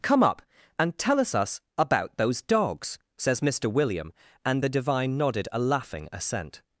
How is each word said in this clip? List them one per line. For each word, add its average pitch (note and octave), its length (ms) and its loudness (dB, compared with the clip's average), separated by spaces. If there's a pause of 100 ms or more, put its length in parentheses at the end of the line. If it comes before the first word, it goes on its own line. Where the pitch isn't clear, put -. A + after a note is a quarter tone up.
"Come C4 220 4
up, A#2 180 2 (380)
and E3 180 0
tell C#4 220 2
us B3 160 -2
us G2+ 260 0 (160)
about B2+ 380 0
those B2 260 0
dogs," F3 580 -2 (180)
says B2+ 240 0
Mister C#3 280 0
William, G#2 440 -2 (320)
and C3 180 2
the C3+ 80 0
divine C3 480 0
nodded B2 340 0
a A#2 60 -2
laughing B2 540 -2
assent. F2+ 480 -8 (200)